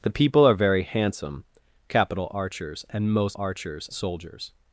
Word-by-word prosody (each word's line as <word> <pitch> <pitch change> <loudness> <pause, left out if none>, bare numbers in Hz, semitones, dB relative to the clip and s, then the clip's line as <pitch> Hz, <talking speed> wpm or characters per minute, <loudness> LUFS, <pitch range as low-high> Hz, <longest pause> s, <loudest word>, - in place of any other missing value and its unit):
The - - 0
people 145 +5 +6
are 115 - +7
very 95 -1 +3
handsome, 95 -9 -4 0.4
capital 90 -1 0
archers, 95 -1 -7
and 105 0 -2
most 100 -2 0
archers 95 -2 -7
soldiers. 85 -3 -8
100 Hz, 140 wpm, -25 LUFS, 95-110 Hz, 0.4 s, are